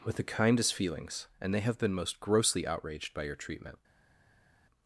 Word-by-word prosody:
"With - - -4
the - - -3
kindest 115 +1 +4
feelings; 90 -5 -5
and 95 +1 -1
they 105 - +2
have 120 +1 -1
been 110 -5 +1
most 90 -3 -3
grossly 110 +2 +4
outraged 75 -2 -5
by 75 - -6
your 75 -1 -6
treatment." - - -11
100 Hz, 175 wpm, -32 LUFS, 85-110 Hz, -, kindest